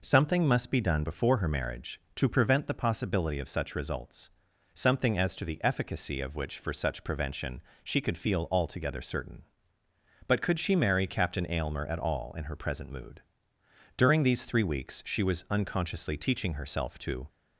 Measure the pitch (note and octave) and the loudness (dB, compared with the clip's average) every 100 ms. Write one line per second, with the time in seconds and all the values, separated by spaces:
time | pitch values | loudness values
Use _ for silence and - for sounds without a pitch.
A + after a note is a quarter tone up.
0 | - C3+ D3 F3+ D#3+ B2 - C3 F#2 D#2 | 6 4 6 2 4 4 4 2 2 2
1 | D2+ - A#2+ B2 F2 C#2+ A#1+ A#1+ - - | 0 2 2 4 2 0 -2 -8 -12 -16
2 | _ - B2+ C3+ A2 C3+ - C#3 A#2 A2 | _ 0 2 2 4 2 0 -2 0 0
3 | G#2 G2 D#2+ C#2+ C2 - D2 D#2 C#2+ C2 | 0 0 0 -2 -2 -4 -2 -4 -4 -4
4 | A#1+ - - _ _ _ _ - C3 C3+ | -6 -14 -16 _ _ _ _ 2 2 4
5 | A#2+ G2 F#2 - D#2+ D#2+ A#2+ - E2+ D2 | 2 2 0 0 -4 0 -2 -2 -4 -4
6 | - C2+ C2+ D2 C#2 - - D2 D2+ - | -2 -2 -4 -4 -6 -6 -6 -2 -2 -2
7 | - D2 C#2 - C2 B1+ - - - C#3+ | -6 -4 -4 -4 -8 -10 -14 -16 -2 -2
8 | - E2+ A2 F#2 E2 F#2 D#2+ F2+ D#2 B1+ | 0 -2 0 0 2 0 0 -4 -6 -6
9 | - C#2+ - - - _ _ _ _ _ | -6 -6 -6 -16 -20 _ _ _ _ _
10 | _ _ - B2 - E3+ - F#3+ G#2+ F#2+ | _ _ 0 0 2 0 2 4 4 4
11 | F#2+ - F2+ - F2 E2+ D#2 D2 D2 D#2+ | 2 0 0 0 0 0 0 -2 -2 -2
12 | D#2+ C#2 A1+ E2 D2+ D2+ - C#2 C#2 C2 | 0 -2 -4 -8 -8 -4 -4 -4 -6 -10
13 | A1 - _ _ _ _ _ _ - - | -12 -18 _ _ _ _ _ _ -18 2
14 | C3 D#3 C3 B2 - A#2+ G2 C#2+ - - | 4 6 4 2 2 2 2 0 -2 -6
15 | - - F#2+ F2 - G#2 G2 F#2+ F2+ - | -4 0 2 2 0 0 0 0 -2 -2
16 | - D2 - B2 F#2+ C#2+ C#2 - B1 - | -2 -2 0 0 -2 -4 -4 -4 -4 -6
17 | - B1+ C2+ _ _ | -6 -6 -8 _ _